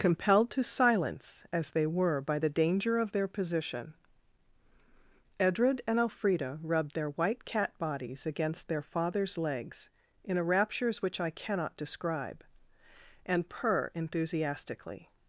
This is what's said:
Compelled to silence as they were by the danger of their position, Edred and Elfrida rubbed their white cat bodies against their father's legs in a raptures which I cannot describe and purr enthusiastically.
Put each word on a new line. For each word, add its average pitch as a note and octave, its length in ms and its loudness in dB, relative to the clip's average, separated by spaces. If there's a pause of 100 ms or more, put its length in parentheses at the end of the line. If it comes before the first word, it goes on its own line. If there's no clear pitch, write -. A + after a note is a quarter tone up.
Compelled G3+ 480 6
to C4 140 -2
silence G#3 880 0
as E3 160 0
they D#3 160 2
were E3 360 2
by D3+ 180 0
the D#3 100 2
danger F#3 500 2
of A3+ 140 -2
their G3 160 0
position, E3 680 -4 (1400)
Edred A3+ 480 4
and A3+ 140 2
Elfrida D#3+ 640 0
rubbed D#3+ 320 0
their D3+ 160 -2
white E3+ 340 -2
cat - 340 -2
bodies C#3 480 -6
against D#3 440 -2
their D#3 100 0
father's F3 560 -2
legs C#3+ 540 -4 (340)
in F3+ 140 -2
a F3 40 0
raptures G3+ 600 0
which F#3 180 -4
I E3+ 100 -2
cannot F3+ 460 -6
describe D3+ 680 -6 (800)
and F3 240 0
purr F#3+ 440 0
enthusiastically. D#3+ 1160 -4 (180)